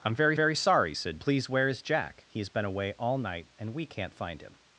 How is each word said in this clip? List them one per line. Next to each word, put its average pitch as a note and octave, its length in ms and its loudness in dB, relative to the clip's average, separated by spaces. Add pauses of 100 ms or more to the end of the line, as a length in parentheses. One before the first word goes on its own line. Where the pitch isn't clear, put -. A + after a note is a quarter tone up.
"I'm A2 120 0
very D3+ 220 4
very D#3 220 2
sorry," B2+ 400 4
said D#2+ 260 -6
Please C#3 280 0
where C3 200 2
is C3 160 -2
Jack. C#3 440 -4
He A2 120 -6
has G2 100 -4
been G#2+ 160 -2
away G2 320 -2
all B2 220 0
night, F2 280 -6 (120)
and A2 140 -8
we D#3 120 -6
can't F#2+ 280 -8
find E2+ 280 -8
him." - 160 -20 (200)